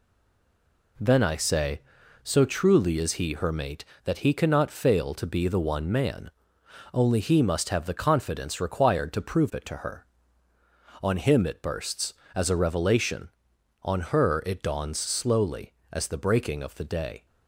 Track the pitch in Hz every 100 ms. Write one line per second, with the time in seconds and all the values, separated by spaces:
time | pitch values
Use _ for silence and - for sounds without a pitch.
0 | _ _ _ _ _ _ _ _ _ -
1 | 107 131 90 78 - 78 73 73 _ _
2 | - - - 143 131 - 190 185 90 80
3 | 80 - 82 73 87 78 71 76 - -
4 | - 90 - 143 160 147 147 - 139 92
5 | 67 - 85 90 87 95 78 76 80 120
6 | 120 50 - _ _ _ _ - - 127
7 | 123 117 - 160 110 80 - 87 78 87
8 | - 147 - 73 69 - 87 - 131 87
9 | 76 - - 165 151 - - 76 - -
10 | _ _ _ _ _ _ _ _ _ -
11 | 98 92 131 143 85 - 80 60 - -
12 | - - _ 95 87 87 87 85 90 117
13 | - 50 - _ _ _ _ _ - 95
14 | 87 156 113 78 90 92 80 73 73 76
15 | - - 123 113 98 60 - _ _ -
16 | - 76 95 117 - 73 67 - 78 82
17 | 67 50 _ _